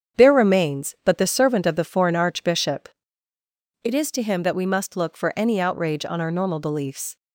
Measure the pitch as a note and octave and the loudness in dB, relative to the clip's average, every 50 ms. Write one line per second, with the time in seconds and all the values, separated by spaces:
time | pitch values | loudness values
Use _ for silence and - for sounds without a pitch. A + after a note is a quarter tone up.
0 | _ _ _ - A#3+ C#4 C#4+ C4+ A3 G3 F#3 F#3+ F3 D3 C#3+ C#3 C#3+ - - _ | _ _ _ 6 8 8 8 6 4 4 4 4 2 0 -4 -6 -8 -10 -14 _
1 | _ G3 F3+ - F#3+ - - - C4 C4+ B3 G3 E3+ F3 D#3 F3 D#3+ - - F#3+ | _ 0 2 2 0 -2 2 2 2 2 2 2 0 0 -2 -2 -6 -2 -2 0
2 | F#3 F3 E3+ E3+ F3 F3 E3+ - _ F3 E3+ - - D#3+ C#3 - _ - _ _ | 0 0 0 0 -2 -2 -4 -4 _ -4 -2 -2 -4 -4 -6 -8 _ -20 _ _
3 | _ _ _ _ _ _ _ _ _ _ _ _ _ _ _ _ _ A#3 A#3 C#4+ | _ _ _ _ _ _ _ _ _ _ _ _ _ _ _ _ _ -4 -2 -2
4 | D#4 - - C4 A3+ G#3+ G3 F3 F3 F#3 D3+ F3+ F#3 F#3+ F#3+ F#3+ F#3+ - - F#3 | -4 -4 -6 -6 -4 -2 -2 -2 -2 -2 -2 -2 -2 -2 -2 -2 -4 -6 -4 -4
5 | E3+ D#3 _ - - E3 - - G#3+ A#3 A3+ F#3+ F3+ F3+ - - E3+ D#3+ D3+ D3 | -4 -4 _ -4 -4 -4 -2 0 -2 0 0 0 -2 -2 -2 -2 -4 -4 -4 -4
6 | - - E3+ E3+ E3 D#3+ E3+ F3 F#3+ F#3+ E3 D3+ D3+ D3+ D3+ D3+ C#3+ C3+ C3+ - | -6 -6 -6 -4 -4 -4 -2 -2 -2 -4 -4 -4 -4 -4 -4 -4 -6 -6 -8 -10
7 | - - - _ _ _ | -12 -14 -14 _ _ _